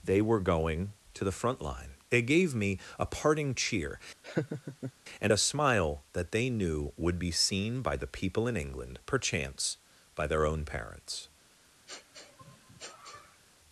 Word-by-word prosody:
They 95 +3 +4
were 110 +1 +4
going 85 +1 0 0.2
to - - -6
the - - +1
front - - -2
line. 65 - -9
They 120 -1 +6
gave 155 +3 +5
me 100 -3 0 0.2
a - - 0
parting 150 -3 +1
cheer, - - 0 1.2
and 105 +1 +4
a 110 - +7
smile 95 - +4
that 90 -1 -4
they 115 +4 +2
knew 80 - -2
would 85 +1 -1
be 90 0 -2
seen 100 +8 +3
by 80 - -1
the - - -7
people 95 +4 -2
in 125 -2 -1
England 65 -6 -7
perchance 70 0 0 0.4
by - - -1
their 75 0 +2
own 75 0 -1
parents. 80 - -8
95 Hz, 140 wpm, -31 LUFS, 80-115 Hz, 1.2 s, a